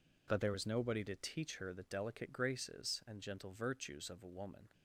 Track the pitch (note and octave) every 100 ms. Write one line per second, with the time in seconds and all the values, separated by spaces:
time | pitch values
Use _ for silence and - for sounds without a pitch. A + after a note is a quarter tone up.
0 | - - - G#2 G#2 G2 G#2+ A2+ A#2+ A2
1 | G2 F#2+ - - D#3 - F#2 F2+ - G2
2 | G#2+ - - C3 B2+ C3 - - - -
3 | - G#2+ G2+ F#2+ G2 F#2+ A#2 C3 - D2
4 | - F2+ F#2 F2+ G2+ - G2+ -